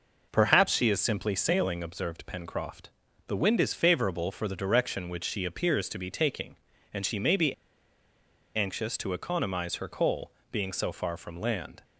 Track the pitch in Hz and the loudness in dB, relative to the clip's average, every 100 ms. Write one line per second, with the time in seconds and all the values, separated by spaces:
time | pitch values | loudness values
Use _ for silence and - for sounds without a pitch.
0 | _ _ _ - 107 165 190 - 120 98 | _ _ _ 4 8 8 6 4 2 2
1 | - 104 107 98 - 185 95 87 85 - | 0 0 0 0 2 2 2 -2 -4 -4
2 | 87 82 - 92 85 90 80 - - _ | -4 -4 -8 -8 -6 -6 -6 -10 -20 _
3 | _ _ - 98 180 226 - - 170 160 | _ _ -4 2 2 4 0 4 4 4
4 | 107 85 85 - 104 90 95 117 - 98 | 2 0 -2 -2 -4 -2 4 2 2 -4
5 | 90 87 - 107 90 - 180 123 - - | -4 -4 -4 -4 -4 -2 0 0 -2 -6
6 | 90 - 156 - - - _ _ _ 101 | -6 0 -2 -2 -10 -12 _ _ _ -6
7 | 101 104 120 190 156 - _ _ _ _ | -4 0 0 2 0 -2 _ _ _ _
8 | _ _ _ _ _ 110 98 - 110 - | _ _ _ _ _ -2 -2 -2 -4 -4
9 | 101 90 - 175 120 90 87 - 92 - | -4 -4 -2 -2 0 -2 -4 -6 -8 0
10 | 160 82 - _ _ 110 95 - 95 - | 0 0 -6 _ _ -4 -4 -2 -4 -2
11 | 90 85 - 85 113 101 73 - _ | -4 -4 -8 -4 -2 -2 -6 -14 _